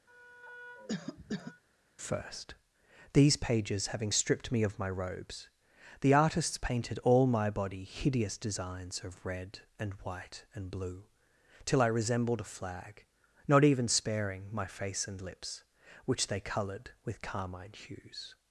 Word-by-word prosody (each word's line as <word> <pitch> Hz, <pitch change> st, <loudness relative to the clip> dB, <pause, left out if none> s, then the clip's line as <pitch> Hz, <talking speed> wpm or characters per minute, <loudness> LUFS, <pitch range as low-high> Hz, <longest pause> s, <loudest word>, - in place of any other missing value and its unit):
First, -, -, -7 dB, 0.6 s
these 145 Hz, 0 st, +9 dB
pages 105 Hz, -4 st, 0 dB
having 110 Hz, -5 st, -4 dB
stripped -, -, +3 dB
me 115 Hz, -4 st, +2 dB
of 105 Hz, +3 st, -2 dB
my 95 Hz, -, -2 dB
robes, 95 Hz, -1 st, -7 dB, 0.5 s
the 135 Hz, 0 st, +6 dB
artists 155 Hz, +1 st, +5 dB
painted 120 Hz, -2 st, -3 dB
all 125 Hz, +2 st, +7 dB
my 110 Hz, -4 st, +3 dB
body 95 Hz, -2 st, -5 dB
hideous 110 Hz, -2 st, -1 dB
designs 95 Hz, -3 st, -6 dB
of 90 Hz, +1 st, -13 dB
red, 95 Hz, +3 st, -7 dB, 0.2 s
and 105 Hz, -3 st, -5 dB
white, 95 Hz, -1 st, -10 dB
and 95 Hz, -2 st, -10 dB
blue, 95 Hz, +1 st, -8 dB, 0.6 s
till 140 Hz, -4 st, +5 dB
I 115 Hz, -, +6 dB
resembled 120 Hz, +1 st, +1 dB
a -, -, -8 dB
flag, 95 Hz, +3 st, -11 dB, 0.4 s
not 145 Hz, 0 st, +9 dB
even 130 Hz, -6 st, +5 dB
sparing 100 Hz, -4 st, +1 dB
my 100 Hz, -3 st, -3 dB
face 95 Hz, +2 st, -3 dB
and 95 Hz, -2 st, -11 dB
lips, 90 Hz, -2 st, -9 dB, 0.4 s
which -, -, +1 dB
they -, -, -2 dB
coloured 100 Hz, -2 st, -5 dB
with -, -, -8 dB
carmine 95 Hz, +1 st, -8 dB
hues. -, -, -13 dB
105 Hz, 135 wpm, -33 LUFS, 95-120 Hz, 0.6 s, these